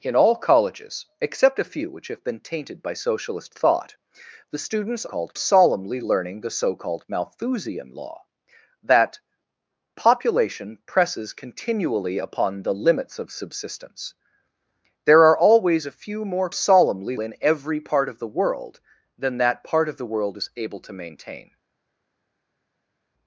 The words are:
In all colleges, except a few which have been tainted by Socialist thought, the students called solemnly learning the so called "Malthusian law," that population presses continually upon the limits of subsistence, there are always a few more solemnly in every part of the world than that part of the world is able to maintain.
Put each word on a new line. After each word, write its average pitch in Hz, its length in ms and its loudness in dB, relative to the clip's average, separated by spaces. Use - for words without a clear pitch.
In 123 120 -4
all 196 200 6
colleges, 110 680 2
except - 400 2
a 185 40 -2
few 135 280 -6
which - 160 -14
have - 160 -10
been 117 160 -6
tainted 156 420 -10
by 175 120 -6
Socialist 107 600 -4
thought, - 440 0
the 147 80 -8
students 214 480 -4
called 85 300 -6
solemnly 123 680 2
learning 101 400 -2
the 113 80 -6
so 95 260 -2
called 87 320 -6
"Malthusian 101 800 -6
law," 67 380 -14
that 117 380 2
population 131 920 0
presses 110 480 -2
continually 120 880 -4
upon 98 460 -4
the 101 120 0
limits 123 440 0
of 92 120 -10
subsistence, - 840 -14
there 156 180 8
are 160 160 6
always 180 460 4
a 139 120 -10
few 214 280 -8
more 185 260 -4
solemnly 123 680 2
in 110 200 -6
every 151 400 0
part 139 300 -2
of 113 80 -12
the 117 100 -8
world 104 540 -4
than 127 180 -4
that 120 260 0
part 160 240 0
of 147 120 -10
the 120 100 -6
world 104 280 -2
is 98 200 -10
able 104 220 -6
to - 140 -16
maintain. 85 580 -14